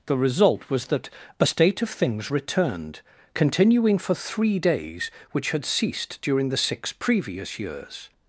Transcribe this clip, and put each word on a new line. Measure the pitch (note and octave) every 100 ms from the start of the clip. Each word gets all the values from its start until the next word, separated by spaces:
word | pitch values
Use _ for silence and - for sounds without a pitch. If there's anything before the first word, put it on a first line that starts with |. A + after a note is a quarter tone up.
The | - C3+
result | C3 C3 G3+ G#2 -
was | C3 -
that | C3+ - - - _
a |
state | - - E3+ G3+
of | A3+
things | - D3+ G#2+ G#2+
returned, | C#3 - - E3 F2 D#2 - _ _ _
continuing | - D3+ - G#3+ A#3+ A3+ G3
for | -
three | F3 - - A3 G3
days, | F3+ B2+ D#2 F2 - - -
which | D3 -
had | D3+
ceased | - - A3 - - -
during | - C3+ C3+
the | C3
six | - C3+ -
previous | - - A3+ A#2 F#2 F#2 -
years. | F#2+ C#2+ - - - _